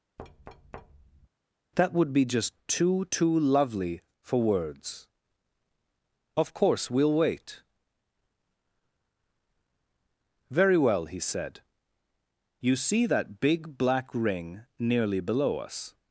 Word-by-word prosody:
"That 180 0 +3
would 170 -5 +2
be 140 -1 +5
just 120 -3 -1
too 185 +2 +2
too 165 -1 +2
lovely 120 - +1 0.2
for 125 - -1
words 85 -10 -3 1.3
of - - 0
course - - +1
we'll 140 +5 +3
wait!" 160 +1 -1 2.9
"Very 185 +4 +5
well," 105 - +2
he 90 +3 -10
said; - - -5 1.0
"you 130 +1 +2
see 210 - +2
that 105 - -2
big 155 0 0
black 130 0 0
ring 100 -3 -4
nearly 115 -5 0
below 90 - -1
us? - - -10
130 Hz, 95 wpm, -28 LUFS, 105-160 Hz, 2.9 s, be